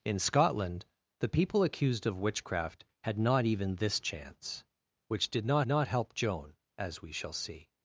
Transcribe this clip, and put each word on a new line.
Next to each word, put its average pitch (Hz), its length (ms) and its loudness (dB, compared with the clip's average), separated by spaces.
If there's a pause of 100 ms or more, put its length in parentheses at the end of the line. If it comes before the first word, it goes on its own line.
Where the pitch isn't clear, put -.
In 107 140 2
Scotland 104 680 2 (340)
the 123 100 0
people 185 320 2
accused 135 460 0
of 98 100 0
witchcraft 92 680 -2 (180)
had 107 160 -2
not 120 260 4
even 98 300 0
this 101 240 0
chance, - 680 -10 (420)
which 107 220 -2
did 113 160 -2
not 139 220 2
not 139 220 2
help 123 260 0
Joan, 80 420 -2 (220)
as 90 240 -6
we 80 100 -12
shall 80 220 -8
see. - 380 -10 (140)